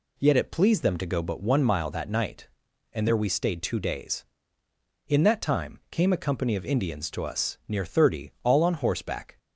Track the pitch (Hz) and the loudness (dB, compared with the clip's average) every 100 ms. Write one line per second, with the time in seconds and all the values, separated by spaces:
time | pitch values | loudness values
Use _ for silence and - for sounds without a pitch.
0 | _ _ 139 139 120 - 208 214 101 90 | _ _ 2 2 0 2 2 4 2 0
1 | 90 90 85 82 101 139 127 92 78 85 | -2 -2 -2 -4 0 2 4 2 -2 -4
2 | 76 110 95 - - _ _ _ _ 113 | -4 -2 -2 -6 -20 _ _ _ _ -2
3 | 107 113 104 - 117 87 - 110 90 71 | 0 2 0 0 -2 -2 -4 -2 -2 -4
4 | - - _ _ _ _ _ _ _ _ | -6 -10 _ _ _ _ _ _ _ _
5 | _ 147 180 233 - 113 71 - _ - | _ 4 4 2 -2 -2 -4 -12 _ 0
6 | 185 190 - 127 123 101 95 135 90 76 | 0 2 -2 -2 0 0 0 0 0 -4
7 | 78 - 78 - - - - 104 87 - | -6 -4 -4 -4 -6 -8 -6 -4 0 2
8 | 151 78 69 _ 120 139 170 170 113 87 | 2 2 -10 _ 2 2 2 0 0 -2
9 | - 64 - _ _ | -4 -8 -10 _ _